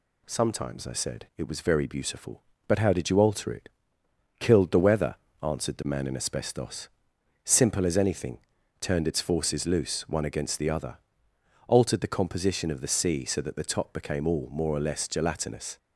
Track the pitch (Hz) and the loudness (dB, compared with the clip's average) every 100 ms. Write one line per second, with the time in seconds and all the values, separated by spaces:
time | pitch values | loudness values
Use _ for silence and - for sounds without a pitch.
0 | _ _ - - 117 - 62 - - 60 | _ _ -10 0 0 0 -8 -8 -8 -6
1 | - 58 - - 82 78 - 78 69 71 | -6 -8 -16 -10 -8 -2 2 2 2 -4
2 | 65 - - 55 _ _ - 107 110 90 | -6 -10 -14 -16 _ _ 0 4 4 2
3 | - 95 107 101 - 58 - _ _ _ | 4 6 6 4 -8 -10 -14 _ _ _
4 | _ _ _ _ - 110 85 92 95 107 | _ _ _ _ 8 8 8 6 6 4
5 | 69 - _ _ 78 67 - - 71 69 | 0 -4 _ _ -4 -4 -6 -6 -4 -2
6 | 67 65 - 69 - - 60 - - _ | -4 -4 -4 -6 -8 -10 -10 -12 -16 _
7 | _ _ _ _ - - 117 98 90 90 | _ _ _ _ 0 4 6 4 2 4
8 | 98 87 65 58 _ _ _ _ - 90 | 2 0 -8 -12 _ _ _ _ -2 0
9 | 80 - - 85 - 76 85 90 71 - | 0 -2 0 0 0 -4 -2 -2 -2 -8
10 | - 78 76 78 73 - 76 78 65 - | -4 -4 -2 -4 -6 -4 -2 -2 -6 -14
11 | _ _ _ _ _ _ - 123 120 107 | _ _ _ _ _ _ 4 4 4 0
12 | 107 - 90 90 95 90 82 69 69 - | -2 -2 -2 0 -2 -2 -4 -6 -4 -2
13 | 90 71 62 - 71 - 78 - - - | 0 -2 -4 -6 -6 -8 -4 -4 -4 -8
14 | - 73 78 82 64 73 80 73 76 73 | -6 -2 0 -2 -4 -4 -2 -2 -2 -4
15 | - - 82 78 - 57 - - _ | -6 -2 -2 -4 -10 -10 -14 -16 _